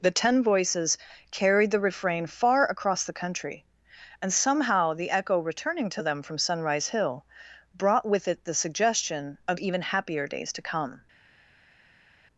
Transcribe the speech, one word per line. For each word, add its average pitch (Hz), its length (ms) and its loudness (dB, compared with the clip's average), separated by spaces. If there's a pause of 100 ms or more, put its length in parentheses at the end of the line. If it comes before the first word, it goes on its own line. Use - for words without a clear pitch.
The 180 60 4
ten 240 320 4
voices 185 560 2 (320)
carried 202 400 4
the 208 100 2
refrain 180 460 0
far 247 400 2
across 190 400 -2
the 165 80 -8
country - 520 -8 (560)
and 190 120 -2
somehow 233 640 2
the 175 160 -4
echo 190 280 2
returning 202 520 -4
to - 120 -6
them 147 200 -2
from 156 160 -8
Sunrise 156 480 0
Hill 151 360 -2 (520)
brought 202 320 2
with 202 200 0
it 175 180 -4
the 165 100 -6
suggestion 160 920 -2
of 180 140 -2
even 185 220 -2
happier 165 440 -4
days 139 280 -8
to 170 80 -12
come. 151 400 -6 (1400)